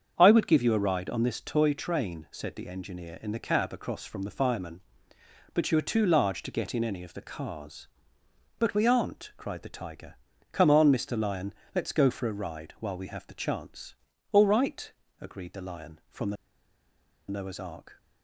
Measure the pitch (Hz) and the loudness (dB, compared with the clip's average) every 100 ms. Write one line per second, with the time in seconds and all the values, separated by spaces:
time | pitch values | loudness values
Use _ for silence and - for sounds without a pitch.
0 | _ - 185 220 - 147 120 107 101 90 | _ 6 8 8 6 4 4 2 2 0
1 | 90 117 117 - - 151 151 143 - 165 | -2 0 0 -2 -2 2 2 0 -2 -2
2 | 101 85 - - 101 107 95 92 92 90 | -2 -6 -12 -10 -8 -8 -10 -8 -8 -10
3 | 85 - 107 110 - 156 92 95 - 104 | -10 -8 -6 -6 -2 -2 -2 -6 -8 -8
4 | - 101 98 - 131 113 87 87 _ _ | -8 -8 -8 -2 0 0 -6 -12 _ _
5 | _ _ - - - - - 156 156 226 | _ _ -20 -20 -6 -4 0 0 2 2
6 | 208 156 101 98 - 120 104 120 113 92 | 4 4 2 -2 -4 -4 -2 -2 -2 -4
7 | 90 - - - 127 80 73 - - _ | -8 -12 -12 -8 -8 -8 -12 -16 -20 _
8 | _ _ _ _ _ _ 233 208 226 247 | _ _ _ _ _ _ 0 2 4 2
9 | 117 - - - - 87 87 - 87 80 | 0 -6 -18 -12 -8 -8 -10 -10 -10 -10
10 | 76 - _ _ _ - 170 151 151 127 | -16 -20 _ _ _ 4 6 8 6 4
11 | - 113 107 95 95 - _ 190 - - | 0 -2 -2 -2 -6 -10 _ -6 -2 2
12 | 139 - 117 104 90 80 80 - 107 90 | 2 2 -4 -4 -6 -8 -12 -8 -6 -6
13 | 95 98 - - - 101 76 - - _ | -8 -10 -12 -8 -4 -4 -6 -14 -16 _
14 | _ _ _ 202 202 214 277 - - _ | _ _ _ 4 6 4 0 -4 -16 _
15 | _ _ - 101 87 95 92 85 78 80 | _ _ -12 -8 -8 -8 -8 -8 -12 -16
16 | _ - 107 101 _ _ _ _ _ _ | _ -6 -4 -4 _ _ _ _ _ _
17 | _ _ - 101 95 90 90 80 - - | _ _ -8 -6 -6 -8 -10 -12 -18 -20
18 | _ _ | _ _